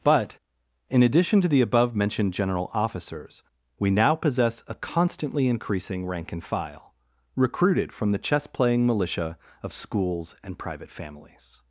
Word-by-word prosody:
But, - - +3 0.5
in 125 -1 +6
addition 170 - +5
to 180 - +2
the 140 -5 +4
above 120 +1 +3
mentioned 100 -1 0
general 95 -2 -2
officers, 110 -4 -5 0.4
we 100 -1 +2
now 110 +10 +5
possess 125 -7 0
a - - -8
constantly 155 -5 -1
increasing 95 -6 -3
rank 90 -2 -6
and 85 -1 -7
file, - - -7 0.4
recruited 175 +9 +2
from 105 -1 -1
the 100 - 0
chess 145 +5 0
playing 120 -3 +2
militia 90 -7 -1 0.3
of - - -7
schools 90 -4 -3
and - - -11
private - - -9
families. 75 0 -16
110 Hz, 150 wpm, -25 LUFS, 95-130 Hz, 0.5 s, in